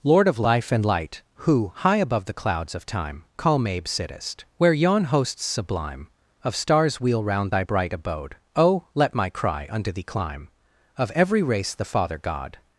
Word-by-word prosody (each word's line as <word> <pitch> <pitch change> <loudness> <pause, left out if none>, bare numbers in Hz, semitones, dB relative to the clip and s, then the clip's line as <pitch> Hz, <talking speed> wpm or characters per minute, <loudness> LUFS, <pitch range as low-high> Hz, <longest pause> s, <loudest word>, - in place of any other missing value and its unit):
Lord 170 +8 +7
of 175 -10 +2
life 115 +2 +2
and 115 -4 +3
light, 85 -7 -1 0.2
Who, 115 - +3
high 190 +3 +3
above 120 - 0
the - - -7
clouds - - -3
of - - -9
Time, 75 +2 -7
Calm 145 -8 +2
abe 90 -2 -4
sittest, - - -5
where 170 -1 +6
yon 180 +6 +4
hosts 145 -5 0
sublime 75 - -4 0.4
Of - - -2
stars 155 -3 +3
wheel 120 -2 +2
round 100 -2 -1
thy 95 0 +1
bright 95 -2 -1
abode, 85 -4 -7 0.2
Oh, 180 +3 +5
let 145 -1 +2
my 95 -3 0
cry 75 -6 -3
unto 110 -2 -4
thee 95 - -8
climb, 75 -6 -6 0.5
Of - - -2
every 190 +5 +4
race 110 - -1
the - - -5
Father - - -2
God! - - -7
115 Hz, 185 wpm, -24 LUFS, -, 0.5 s, Lord